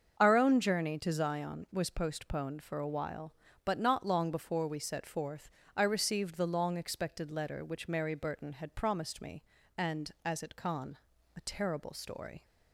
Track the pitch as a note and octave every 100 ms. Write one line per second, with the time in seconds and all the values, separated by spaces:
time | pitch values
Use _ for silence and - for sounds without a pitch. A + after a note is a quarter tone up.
0 | _ - G#3+ A3+ C4+ C4 G3+ F3 D#3+ D#3
1 | F3+ D#3 D3+ D3 D3 D3+ - F#3+ E3+ -
2 | D#3+ - - D#3 C3+ D3+ - D3 D3 D3
3 | D3+ D#3 D#3 _ - - - F#3+ A#3 C4
4 | G3+ F3 E3 D#3+ - E3 D#3 D3 - C#3+
5 | - E3+ C#3+ D3+ - _ - - G3+ G#3
6 | - G#3 F#3+ D#3+ E3+ E3+ F3 F3 E3 -
7 | E3+ - D3+ D#3 D3+ C#3+ D#3 E3 - E3
8 | D#3 D3+ D#3 C#3+ D3 C#3 D#3 - A3 F#3+
9 | D#3+ - - - _ _ _ - E3+ D#3
10 | D3 - E3+ D#3+ D#3 - F3+ D#3 C#3 C#3+
11 | _ _ _ - - - G3+ D3+ - -
12 | - - - - _ _ _